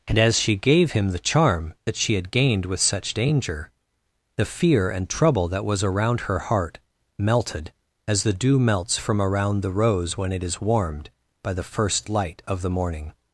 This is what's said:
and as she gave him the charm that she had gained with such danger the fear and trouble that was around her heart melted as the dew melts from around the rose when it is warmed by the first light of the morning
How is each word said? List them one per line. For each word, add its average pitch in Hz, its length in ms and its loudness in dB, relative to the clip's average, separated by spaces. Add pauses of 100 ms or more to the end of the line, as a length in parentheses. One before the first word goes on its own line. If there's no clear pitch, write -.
and 107 100 2
as 113 220 4
she 110 160 2
gave 147 380 2
him 98 160 0
the 87 100 -2
charm 90 540 0 (120)
that 113 100 -4
she - 200 0
had 90 160 -4
gained 120 340 2
with 92 140 -4
such - 340 -2
danger 113 580 -2 (640)
the 110 100 0
fear 127 440 2
and 92 200 -4
trouble 117 400 2
that 95 160 -4
was 104 180 0
around 107 380 0
her 92 180 -2
heart 92 400 -2 (380)
melted 104 540 0 (360)
as 107 160 0
the 107 120 2
dew 127 240 2
melts 107 400 2
from 107 220 -2
around 98 420 2
the 95 100 -2
rose 95 440 0
when 95 160 -2
it 92 120 -4
is 87 180 -6
warmed 92 480 -2 (320)
by 98 120 -4
the 90 100 -4
first - 460 -2
light 101 380 -4
of 95 140 -4
the 90 80 -2
morning 85 420 -4 (220)